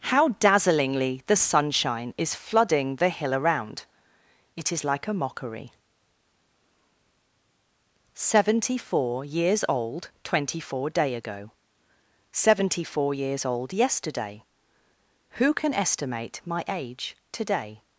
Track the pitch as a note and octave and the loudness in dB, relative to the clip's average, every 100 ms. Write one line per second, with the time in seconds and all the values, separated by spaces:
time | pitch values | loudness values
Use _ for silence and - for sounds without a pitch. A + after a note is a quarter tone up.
0 | - C4 D#4 G3+ G#3 G3 F#3 D#3 C3+ C3+ | 4 4 4 6 6 6 6 4 2 2
1 | C3 C3 - G3+ - D#3 D3 - C#3 A#2 | 0 -2 2 2 4 4 2 0 0 -2
2 | A#2+ - E3 - - A3 A3+ D3 C3+ C3 | -6 -4 -4 -4 0 2 4 2 2 0
3 | F3+ E3 C#3 C3+ D#3 D3+ G#2+ G#2+ - _ | 0 0 -2 2 2 0 -4 -12 -18 _
4 | _ _ _ _ _ - - D#3+ C#3+ C#3+ | _ _ _ _ _ -8 -4 -2 -2 -2
5 | - G3+ C3+ - B2 A2 G2+ _ _ _ | -2 -2 -4 -4 -8 -8 -12 _ _ _
6 | _ _ _ _ _ _ _ _ _ _ | _ _ _ _ _ _ _ _ _ _
7 | _ _ _ _ _ _ _ _ _ _ | _ _ _ _ _ _ _ _ _ _
8 | _ - - G#3+ G3+ A3 - B3+ - D#3+ | _ -4 4 4 4 0 0 -4 -2 0
9 | B2 B2 C#3+ D#3+ E3+ G#3 - C3+ A2+ D3 | 0 -2 -4 0 2 2 0 0 -2 -6
10 | - _ - - C#3+ E3 - C3+ C#3+ E3+ | -12 _ -2 -2 0 -6 -6 -4 -2 0
11 | C#3+ A#2+ A2 G2+ G#2 _ _ _ _ _ | 0 -2 -8 -10 -12 _ _ _ _ _
12 | _ _ _ - G#3+ G3+ F#3+ - D#3+ D3+ | _ _ _ 2 4 4 2 0 -2 -2
13 | C#3+ C#3 C3+ C#3 C3 B2 B2+ F#3+ B3+ - | 0 0 -2 -2 -2 -2 -4 0 0 0
14 | D#3+ C3 G#2 G#2 _ _ _ _ _ _ | -4 -6 -6 -10 _ _ _ _ _ _
15 | _ _ _ - C4+ D4+ - G2+ - - | _ _ _ 0 2 2 0 0 -2 -2
16 | C3+ A#2 A#2 - E3+ E3+ - F#3 B2 B2+ | -4 -6 -8 -12 -6 -6 -4 -6 -8 -10
17 | - - _ - G#3+ F3+ G#2+ G#2+ _ | -12 -14 _ -8 -2 -2 -4 -14 _